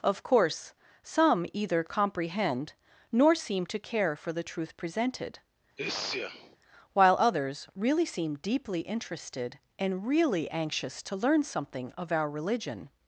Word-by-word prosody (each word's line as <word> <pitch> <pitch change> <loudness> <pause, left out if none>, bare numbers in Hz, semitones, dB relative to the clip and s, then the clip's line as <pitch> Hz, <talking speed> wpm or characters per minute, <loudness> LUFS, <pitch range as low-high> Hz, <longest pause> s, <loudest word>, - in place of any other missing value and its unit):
Of - - +1
course - - +3 0.3
some 315 - +4
either 200 -5 0
comprehend 175 - -1 0.4
nor 285 +8 +7
seem 200 - -3
to 215 - -3
care 205 -7 0
for 165 +2 -6
the 170 +1 -4
truth 165 -1 -7
presented, 220 +9 -4 1.6
while 190 -2 +9
others 145 -12 +1
really 280 - +2
seem 165 - -4
deeply 195 - -2
interested 150 - -7 0.2
and 190 +2 -2
really 270 - +2
anxious 155 -4 -3
to 195 - -6
learn 290 +9 +4
something 140 - -6
of 180 -1 -9
our 155 -2 +2
religion. 195 +11 -4
185 Hz, 130 wpm, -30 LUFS, 160-230 Hz, 1.6 s, while